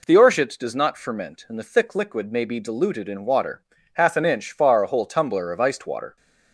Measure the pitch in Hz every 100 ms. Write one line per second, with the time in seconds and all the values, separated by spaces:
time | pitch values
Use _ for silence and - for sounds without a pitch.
0 | - 180 247 170 135 - 120 120 147 -
1 | - 110 82 - - 113 107 240 - 185
2 | 208 113 104 120 113 120 107 113 202 135
3 | 98 98 104 131 85 - _ _ _ -
4 | 165 160 165 117 - - 143 113 98 127
5 | 101 165 147 98 87 87 127 - - 60
6 | 57 _ _ _ _